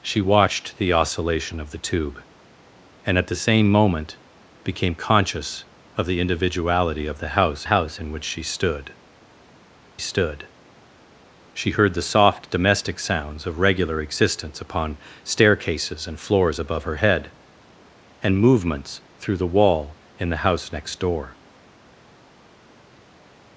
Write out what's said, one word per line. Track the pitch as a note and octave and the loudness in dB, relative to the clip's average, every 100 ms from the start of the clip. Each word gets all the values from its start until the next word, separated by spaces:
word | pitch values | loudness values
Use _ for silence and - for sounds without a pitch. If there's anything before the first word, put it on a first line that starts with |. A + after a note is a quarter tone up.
She | - A2 | -2 -2
watched | F#2+ G#2 F#2+ - - - | 4 6 4 0 -10 -4
the | F#2 | 2
oscillation | E2+ D#2 - E2 D#2+ - E2 | 2 2 -2 -2 -2 -4 -10
of | D2+ | -10
the | D#2+ | -10
tube, | - F2+ D2 C2+ - - - - - - - - | -4 -2 -4 -8 -20 -20 -20 -20 -20 -20 -20 -10
and | - F#2 | 0 0
at | F2 | 0
the | |
same | F2 - A2 G#2 | -2 2 4 6
moment | G#2 G#2+ D#2+ D#2 - - _ - - | 4 4 0 -6 -16 -20 _ -20 -10
became | - F2 F#2 | -8 -2 -4
conscious | E2 - G#2+ F#2 D#2+ D2 - - _ _ - | -4 2 2 2 -4 -10 -12 -16 _ _ -6
of | E2+ | -2
the | F2+ | 0
individuality | F2+ E2+ F2+ F2 E2+ F2 E2+ D2+ | 0 0 0 0 0 2 0 -2
of | D2+ D2+ | -6 -6
the | D#2 | -2
house | G2 F2 D2 | 2 0 0
house | - G2+ D#2+ - | 0 0 0 -8
in | D#2 | -10
which | D#2 | -8
she | - - | -8 -8
stood | D2+ - F2+ D2 C#2 - - _ _ _ - - _ _ _ - | -8 -4 -2 -4 -10 -20 -20 _ _ _ -20 -20 _ _ _ -12
stood; | - - E2+ C#2+ - _ - - _ _ - _ - - - | -6 -2 -2 -6 -18 _ -20 -20 _ _ -20 _ -20 -20 -16
she | - - | -6 -4
heard | - G2+ | 2 2
the | E2+ | 0
soft | - G#2+ G2+ - - | 0 4 4 4 -6
domestic | F#2 F#2+ G2 - E2+ | 0 2 2 -2 -8
sounds | - F2 D2 D#2 F#2 | -4 -4 -4 -8 -8
of | D#2+ | 0
regular | G2 F#2 D#2+ D#2+ | 2 2 -2 -2
existence | D2+ - G2+ - D#2 - | -6 0 0 0 -10 -14
upon | - E2+ D#2 C#2+ - - | -8 -4 -4 -8 -16 -18
staircases | - - G#2+ G2 - D#2 - - | -10 4 6 6 0 -6 -6 -8
and | - D#2 | -10 -12
floors | - G2+ F2 D2+ | 0 2 2 0
above | D2+ D#2+ | -4 -6
her | E2 D#2 | -4 0
head, | G#2+ E2+ C#2 - _ _ _ _ - - _ - | 2 2 -4 -20 _ _ _ _ -20 -20 _ -4
and | G#2 F#2+ | 0 4
movements | A#2 B2+ F2 D2 - - _ - | 6 4 2 -4 -8 -16 _ -10
through | - F#2 | -4 -2
the | F2+ | 2
wall | F#2+ G2+ D#2+ D2 - - - | 4 4 4 -4 -14 -20 -6
in | F2 | -4
the | D#2 | 0
house | G2 E2+ - | 2 0 -2
next | D2+ - - | -10 -10 -4
door. | F#2 E2 C2+ - - - - - - _ - - _ _ _ _ - - - - _ - - - - | -2 -2 -6 -16 -20 -20 -20 -20 -20 _ -20 -20 _ _ _ _ -20 -20 -20 -20 _ -20 -20 -20 -20